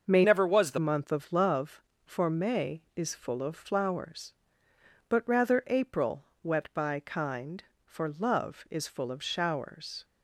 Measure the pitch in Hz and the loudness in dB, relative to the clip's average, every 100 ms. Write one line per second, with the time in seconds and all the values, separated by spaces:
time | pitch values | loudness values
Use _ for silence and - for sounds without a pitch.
0 | - 185 202 202 185 208 170 175 156 151 | 6 6 8 6 6 4 4 0 0 0
1 | - 151 - 170 190 139 151 - _ _ | -2 -6 -2 2 2 0 -4 -12 _ _
2 | _ - 165 160 196 233 143 156 _ - | _ -2 0 0 0 -2 -2 -6 _ -6
3 | 165 - - 123 139 165 - 196 196 175 | -6 -6 -6 -4 -4 -8 -4 -2 0 -4
4 | - - - _ _ _ _ _ - _ | -8 -14 -18 _ _ _ _ _ -20 _
5 | _ 233 233 240 240 254 - 262 254 170 | _ -2 2 2 4 2 2 -2 0 0
6 | 120 139 _ _ 165 156 - - 151 147 | 0 -2 _ _ -2 -2 -2 -4 -2 -4
7 | - 180 147 123 139 185 _ _ _ - | -6 -4 -4 -4 -8 -12 _ _ _ -6
8 | 160 147 233 196 - - - 160 - - | -6 -2 0 0 -2 -10 -8 -6 -6 -6
9 | 123 131 - - 170 147 - - - - | -6 -6 -6 -2 -2 -2 -6 -14 -16 -16
10 | - _ | -18 _